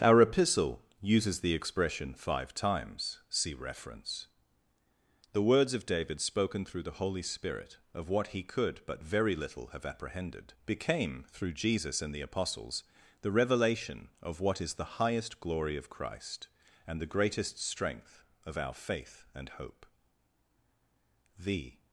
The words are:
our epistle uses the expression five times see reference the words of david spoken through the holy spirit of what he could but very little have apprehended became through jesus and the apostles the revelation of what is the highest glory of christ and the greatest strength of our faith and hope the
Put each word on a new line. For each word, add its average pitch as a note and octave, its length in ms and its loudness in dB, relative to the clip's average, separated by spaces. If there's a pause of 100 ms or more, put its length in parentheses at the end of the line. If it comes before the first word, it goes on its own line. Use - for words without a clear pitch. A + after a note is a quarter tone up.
our A2+ 200 10
epistle A2 580 4 (180)
uses G#2 420 4
the F2 120 4
expression D#2 600 -2
five C2 400 -4
times C2 640 -4 (100)
see - 240 -2
reference B1+ 720 -10 (1040)
the G2+ 120 4
words B2+ 320 6
of G#2 100 -4
david D#2+ 340 0
spoken G2 460 0
through F2 160 -6
the E2 180 -10
holy F#2 220 -2
spirit - 560 -8 (160)
of E2+ 160 -8
what G2+ 200 0
he F#2+ 120 -6
could F#2+ 460 -2
but C2+ 160 -6
very G2+ 320 2
little C2+ 380 -6
have C#2+ 120 -10
apprehended D2 720 -8 (100)
became G2+ 640 -2
through F2+ 220 -4
jesus F#2 500 0
and D2 140 -6
the C#2+ 100 -6
apostles A#1+ 580 -6 (380)
the G#2 100 0
revelation A2+ 760 2 (140)
of E2 160 -6
what F#2+ 200 2
is E2+ 140 -4
the - 240 -8
highest A#2 420 0
glory D#2 380 0
of C2+ 140 -10
christ - 560 -10 (400)
and D#2+ 120 -4
the D#2+ 140 -6
greatest G2+ 460 0
strength - 640 -6 (200)
of D#2 140 -8
our C2+ 160 -4
faith - 520 -8 (100)
and C2+ 140 -10
hope - 380 -14 (1500)
the F2 420 -4 (140)